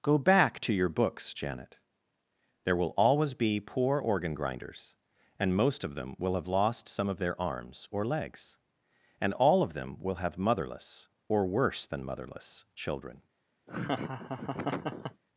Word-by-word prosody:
Go 150 0 +6
back 185 +5 +6
to 115 - +2
your 90 -2 +3
books, 80 - 0
Janet. 70 -4 -7 0.9
There 90 - +3
will 85 -2 0
always 145 -1 +5
be 110 -3 +2
poor 130 +7 +1
organ 95 - 0
grinders, 70 -4 -7 0.4
and 95 -2 +2
most 135 +7 +3
of - - -4
them 65 -1 -8
will 95 +1 0
have 90 -1 -2
lost 100 +6 +2
some 100 - -1
of 100 0 -2
their 90 -2 -1
arms 65 -8 -5
or 105 +2 -1
legs, 155 +4 -4 0.6
and - - +1
all - - +7
of - - 0
them 65 +2 -8
will 95 -1 -3
have 90 0 -4
motherless, 95 - -1 0.2
or 105 -3 +3
worse 90 - +1
than 70 - -7
motherless, 65 - -8
children. - - -6
95 Hz, 150 wpm, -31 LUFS, 80-115 Hz, 0.9 s, all